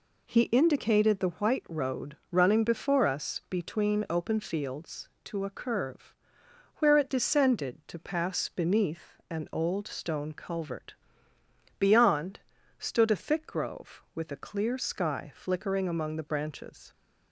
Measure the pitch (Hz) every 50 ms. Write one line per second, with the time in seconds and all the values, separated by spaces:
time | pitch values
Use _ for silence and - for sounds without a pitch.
0 | _ _ _ _ _ _ - 226 240 - - 254 320 330 302 285 - 226 214 208
1 | 208 220 208 - 196 180 - - 202 220 262 262 _ - 165 156 135 131 131 139
2 | 139 147 139 _ _ _ - - 180 190 214 226 220 233 233 - - - 277 277
3 | 208 143 135 151 - - - - _ _ 190 180 175 - - 220 208 208 208 208
4 | 208 - 170 175 170 - 220 220 - - - 156 143 131 131 151 165 - - -
5 | - _ _ _ _ - - 196 196 196 _ - - 262 233 196 143 131 123 -
6 | - - _ _ _ _ _ _ _ - - - - _ _ - 302 294 294 294
7 | 269 - 277 254 - - - 294 277 262 247 - 147 131 123 - _ - - 165
8 | _ - 185 175 170 185 185 - - - _ - 165 170 196 226 214 147 170 -
9 | - - _ _ _ _ 170 160 151 - - 160 165 170 185 202 208 - - -
10 | - - 160 147 147 156 147 - - - 170 170 156 143 123 - _ - - _
11 | _ _ _ _ _ _ _ _ _ _ _ _ _ _ _ _ 202 196 208 226
12 | 247 202 160 147 156 185 196 - _ _ _ _ _ _ _ _ - - - 240
13 | 226 214 214 - - - 294 311 - - - 165 131 117 80 - - - - -
14 | _ _ _ 165 160 - 143 - - - - 202 208 233 254 254 - - - -
15 | 180 160 143 117 - 143 - - - - 185 180 - 202 190 196 190 180 170 165
16 | 156 156 156 156 151 _ 156 147 151 156 - - - - - - - - _ _
17 | _ _ _ _ _ _